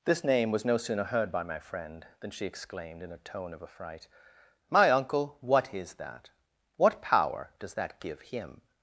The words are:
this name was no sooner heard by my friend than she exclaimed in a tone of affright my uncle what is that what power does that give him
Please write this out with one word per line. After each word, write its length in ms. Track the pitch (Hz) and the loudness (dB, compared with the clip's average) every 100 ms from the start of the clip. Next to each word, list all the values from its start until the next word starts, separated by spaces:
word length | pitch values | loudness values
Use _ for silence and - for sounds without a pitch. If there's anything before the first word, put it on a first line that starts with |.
this 180 | - 165 | 0 0
name 260 | 147 131 113 | 2 2 2
was 140 | 107 | 0
no 120 | 123 117 | 2 0
sooner 260 | - 104 | 0 -4
heard 280 | 98 123 104 | -2 -2 -2
by 120 | 87 | -4
my 160 | 85 78 | -4 -8
friend 460 | - 90 80 80 - _ | -8 -10 -10 -14 -18 _
than 100 | 101 | -14
she 140 | - | -8
exclaimed 580 | 95 - - 92 82 82 | -8 -8 -12 -12 -12 -12
in 80 | 87 | -14
a 60 | 85 | -14
tone 360 | - 101 90 | -12 -10 -10
of 80 | 80 | -12
affright 460 | 82 - 85 80 - _ - _ _ _ _ | -16 -14 -14 -14 -18 _ -20 _ _ _ _
my 200 | 180 185 | 6 8
uncle 480 | 131 131 147 143 - | 6 4 -2 -2 -8
what 340 | 123 135 - | 4 4 4
is 200 | 98 87 | -10 -10
that 360 | - 73 60 - _ _ _ _ - | -12 -12 -14 -20 _ _ _ _ 4
what 260 | 190 - | 4 4
power 480 | - 110 73 62 69 _ | 2 4 4 -2 -10 _
does 160 | 98 | -8
that 260 | - 90 - | -4 -6 -6
give 220 | 85 76 | -10 -10
him 400 | - 123 82 - _ _ | -8 -10 -10 -16 _ _